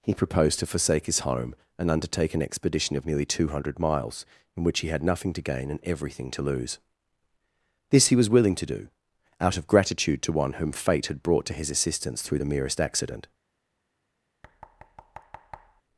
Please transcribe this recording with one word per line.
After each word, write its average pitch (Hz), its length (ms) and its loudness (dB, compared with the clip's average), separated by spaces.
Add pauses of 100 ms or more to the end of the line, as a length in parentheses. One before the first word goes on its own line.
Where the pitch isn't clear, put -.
He 101 140 0
proposed 80 440 2
to - 60 -2
forsake - 400 0
his - 140 0
home 62 360 -4 (220)
and 85 140 0
undertake 80 420 0
an 80 80 0
expedition 76 540 -4
of 69 100 -4
nearly 73 200 -2
two 80 240 0
hundred 73 300 -6
miles, 73 460 -2 (320)
in 85 60 -4
which 85 160 2
he 85 80 -4
had 78 160 -4
nothing 87 300 0
to 80 80 -8
gain 67 280 -6
and 76 140 -6
everything 67 480 -6
to 71 100 -8
lose. 67 380 -4 (1120)
This 135 160 8
he 131 80 6
was 120 140 4
willing 107 260 6
to - 100 -6
do, 58 220 -8 (520)
out 92 180 2
of 82 100 -8
gratitude 95 560 4
to - 80 -2
one 71 220 0
whom 78 180 -4
fate 78 360 0
had 73 160 -8
brought 85 240 2
to - 60 -8
his 76 160 -6
assistance 76 520 -4
through - 180 -2
the 71 80 -2
merest 69 360 -2
accident. - 480 -4 (2750)